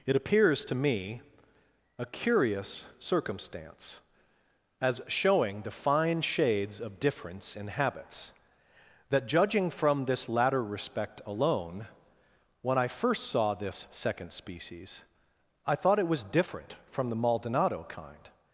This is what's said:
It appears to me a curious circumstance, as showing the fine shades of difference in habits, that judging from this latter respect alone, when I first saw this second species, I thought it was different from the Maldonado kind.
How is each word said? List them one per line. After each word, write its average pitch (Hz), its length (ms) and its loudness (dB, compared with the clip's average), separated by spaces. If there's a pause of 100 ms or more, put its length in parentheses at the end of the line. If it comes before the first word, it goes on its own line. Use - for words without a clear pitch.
It - 100 2
appears 180 500 4
to 131 120 -4
me 120 460 0 (760)
a 123 80 -4
curious 123 800 0 (120)
circumstance, - 1000 -4 (800)
as 127 280 0
showing 120 540 2
the 104 100 -6
fine 160 500 2
shades 104 580 2
of 107 200 -10
difference 98 560 -2
in 104 120 -10
habits, - 640 -4 (760)
that 131 180 2
judging 185 420 2
from 143 360 2
this 123 240 0
latter 123 340 4
respect 104 600 -6
alone, 104 640 -2 (760)
when 131 160 2
I 123 100 2
first - 400 -2
saw 107 260 2
this 101 380 -6
second 98 400 -4
species, 87 720 -12 (600)
I 151 100 2
thought 202 240 4
it 175 80 0
was 151 160 0
different 98 520 -2 (140)
from 127 200 -2
the 113 60 -2
Maldonado 117 680 2
kind. 73 460 -14 (240)